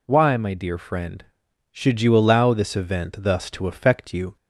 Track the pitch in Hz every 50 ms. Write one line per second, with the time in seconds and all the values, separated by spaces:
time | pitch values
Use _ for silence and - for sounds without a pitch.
0 | _ - 127 151 160 147 131 117 107 101 95 87 92 87 87 85 - - 98 90
1 | 87 - - - - _ _ _ _ _ _ _ _ _ _ - - 139 120 107
2 | 113 120 117 110 107 110 113 117 120 123 120 107 101 - - 104 92 87 95 87
3 | 85 80 - - 98 101 92 90 - - - - 95 90 85 - - 127 123 -
4 | _ - - 90 92 90 - _ _